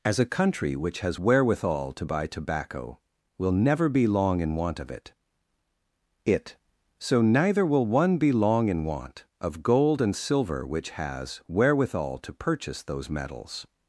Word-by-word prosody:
As 105 - +1
a 125 - +4
country 180 - 0
which 85 +5 -5
has 90 -1 -3
wherewithal 110 - +2
to - - -9
buy - - -3
tobacco - - -7 0.4
will 95 0 0
never 145 - +3
be 135 -4 +3
long 95 -4 +2
in 80 -1 -2
want 85 0 -3
of - - -11
it - - -14 1.1
it, - - 0 0.4
so 120 - +2
neither 180 - +4
will 145 -7 +3
one 175 - +3
be 150 -2 +4
long 110 -2 +3
in 85 -5 -1
want 70 -5 -8 0.2
of 80 +1 -6
gold 140 +4 +4
and 100 -4 +1
silver 120 - -2
which 80 +4 -5
has 65 -5 -8
wherewithal 105 - +1
to - - -13
purchase - - -4
those 70 +1 -8
metals. 70 -5 -8
100 Hz, 160 wpm, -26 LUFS, -, 1.1 s, a